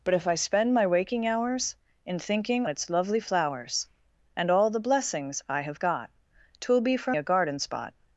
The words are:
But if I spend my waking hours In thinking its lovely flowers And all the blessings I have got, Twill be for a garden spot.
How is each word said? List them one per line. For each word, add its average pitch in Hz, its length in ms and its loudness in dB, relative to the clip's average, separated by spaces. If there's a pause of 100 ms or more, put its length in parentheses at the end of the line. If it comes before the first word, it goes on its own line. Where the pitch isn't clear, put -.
But 185 120 2
if 170 100 -2
I 175 80 2
spend 214 400 2
my 220 140 4
waking 190 400 2
hours 240 480 -2 (320)
In 180 100 -2
thinking 214 500 0
its - 220 -6
lovely 190 320 0
flowers 143 680 -2 (480)
And 175 160 0
all 208 180 6
the 220 120 -2
blessings 214 680 -2
I 143 140 -2
have 147 180 -8
got, 151 300 -2 (500)
Twill 247 220 2
be 254 160 2
for 254 180 -2
a 151 80 -2
garden 156 380 0
spot. - 340 -8 (220)